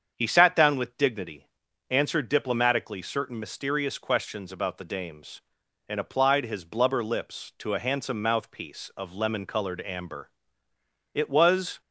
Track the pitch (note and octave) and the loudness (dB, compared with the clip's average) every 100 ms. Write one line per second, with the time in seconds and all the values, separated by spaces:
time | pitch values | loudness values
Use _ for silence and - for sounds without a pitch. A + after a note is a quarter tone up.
0 | _ _ A2+ - F3 - D3+ C#3 B2 - | _ _ 2 6 6 8 4 4 -4 2
1 | C#3+ G#2 E2 D2 _ _ _ _ _ C3 | 0 0 -10 -10 _ _ _ _ _ 0
2 | D3 E3 A#2 C#3 C3 A#2 B2 A#2+ - G2 | 2 -2 2 0 2 2 4 2 -2 -10
3 | E2+ C#3+ C3+ A2+ G#2+ - C#3 D3 C#3+ - | -6 -6 -4 -8 -8 -6 -4 -2 -4 -6
4 | - A#2+ - G#2+ F#2 F2+ F#2+ - E2+ F#2+ | 0 0 0 -10 -10 -4 -4 -4 -6 -6
5 | F2+ D2+ D2+ - _ _ _ _ - G#2 | -6 -10 -18 -20 _ _ _ _ -6 -6
6 | F#2+ C3 C3+ C#3+ A#2+ G#2 E2+ A2 B2+ C3 | -4 2 4 2 0 -8 -6 0 2 2
7 | A2 A2+ - - - _ A2 G2+ A#2+ C#3 | -2 -4 -4 -14 -16 _ -4 -2 -2 -4
8 | C3 A2+ A2+ A2+ - - D#2+ - - - | -4 -2 0 0 -2 -16 -14 -14 -14 -10
9 | F#2 F#2+ A2 G#2+ F#2+ A2+ F#2+ F2+ F#2+ F#2 | -10 -4 -2 -2 -2 -4 -2 -6 -6 -8
10 | F2 D2 C#2+ _ _ _ _ _ _ _ | -8 -12 -14 _ _ _ _ _ _ _
11 | _ C#3+ C#3 C#3 E3+ F#3 F3+ - _ | _ -4 0 4 4 4 -4 -12 _